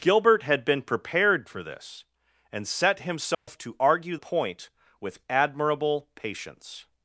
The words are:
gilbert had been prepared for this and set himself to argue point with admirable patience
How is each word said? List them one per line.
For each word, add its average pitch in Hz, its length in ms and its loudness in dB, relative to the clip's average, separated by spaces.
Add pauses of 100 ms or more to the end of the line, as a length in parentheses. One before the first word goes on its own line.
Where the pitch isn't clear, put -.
gilbert 214 400 4
had 139 240 0
been 143 160 2
prepared 170 640 0
for 95 140 -10
this - 440 -14 (460)
and 104 160 -6
set 185 340 0
himself 165 540 -6
to - 220 -14
argue 165 380 2
point 139 540 -6 (300)
with 98 200 -8 (100)
admirable 147 840 0
patience - 720 -12 (180)